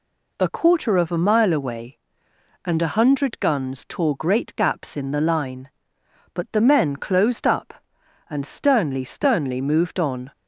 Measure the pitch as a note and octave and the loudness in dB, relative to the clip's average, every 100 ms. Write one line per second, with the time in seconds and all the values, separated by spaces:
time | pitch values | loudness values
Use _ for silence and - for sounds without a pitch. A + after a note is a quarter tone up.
0 | _ _ _ _ F3+ - E4 E4+ - F#3+ | _ _ _ _ -4 2 2 4 2 0
1 | E3 E3 F#3 A3+ G#3 D3+ C3+ A#2 A#2 _ | 2 0 2 4 2 0 -2 -6 -10 _
2 | _ _ _ _ _ _ - D#3+ E3 A3 | _ _ _ _ _ _ -4 0 0 2
3 | B3 C4+ C4+ - F#3 C#3+ C3 C3+ - - | 2 2 0 0 0 0 -2 -6 -8 -2
4 | D#3+ C#3 D#3+ G#3+ - - E3+ - - D3 | -2 0 0 0 -2 -2 -2 -2 -6 -6
5 | C3+ D3 D#3+ E3 C3+ B2+ C3 _ _ _ | -4 0 0 0 -4 -8 -16 _ _ _
6 | _ _ _ - E3+ A3 A#3 C#4+ D#3 C#3 | _ _ _ -8 -4 2 4 4 2 -2
7 | - F#3 A3 A#3+ B3+ D#3 - - _ _ | 0 2 2 0 0 -2 -4 -20 _ _
8 | _ _ _ D3 C3+ - C#4+ B3+ D#3 C3+ | _ _ _ -6 -6 -2 2 2 0 -4
9 | B2+ - - G3+ C#3 B2+ C#3 D#3 E3+ - | -6 -2 0 0 -2 -4 0 0 0 -2
10 | D3+ B2+ B2+ _ | -2 -4 -10 _